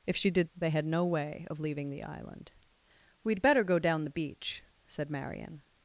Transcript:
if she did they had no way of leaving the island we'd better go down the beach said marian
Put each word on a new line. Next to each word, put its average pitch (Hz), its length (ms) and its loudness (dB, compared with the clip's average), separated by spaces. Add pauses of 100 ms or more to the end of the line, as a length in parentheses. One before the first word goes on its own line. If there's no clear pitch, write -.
if 185 100 0
she - 160 2
did 170 240 2
they 170 140 -2
had 156 160 2
no 165 180 2
way 156 460 -2
of 151 100 -6
leaving 147 300 -4
the 139 140 -8
island - 480 -12 (720)
we'd 220 180 0
better 269 220 8
go 180 140 4
down 160 280 2
the 147 60 -4
beach - 540 -6 (240)
said 147 220 -6
marian 139 520 -8 (240)